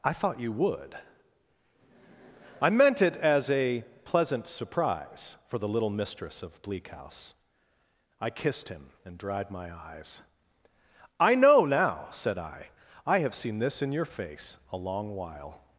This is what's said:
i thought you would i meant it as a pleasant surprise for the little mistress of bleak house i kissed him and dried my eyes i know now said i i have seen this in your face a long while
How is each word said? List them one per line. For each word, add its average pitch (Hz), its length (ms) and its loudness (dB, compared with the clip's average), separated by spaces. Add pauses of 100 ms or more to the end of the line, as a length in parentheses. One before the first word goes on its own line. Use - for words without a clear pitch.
i 143 100 0
thought 170 260 -2
you 117 120 -2
would 107 460 -2 (1600)
i 147 80 6
meant 247 320 6
it 170 160 4
as 147 320 4
a 127 340 2 (200)
pleasant 143 440 0
surprise - 920 -4 (100)
for 123 100 -6
the 104 100 -2
little 110 220 0
mistress 101 540 -6
of 85 180 -16
bleak 98 280 -8
house - 440 -16 (840)
i 113 100 -2
kissed - 400 -4
him 71 220 -14 (140)
and 87 120 -14
dried 98 320 -6
my 90 240 -10
eyes 80 480 -16 (1000)
i 214 160 8
know 262 300 8
now 139 460 2
said 98 260 -2
i 78 320 -12 (360)
i 185 140 2
have 135 140 0
seen 110 260 -6
this 123 220 -2
in 139 100 -2
your 156 140 -2
face - 520 -12 (140)
a 92 60 -8
long 98 380 -6
while 76 460 -12 (160)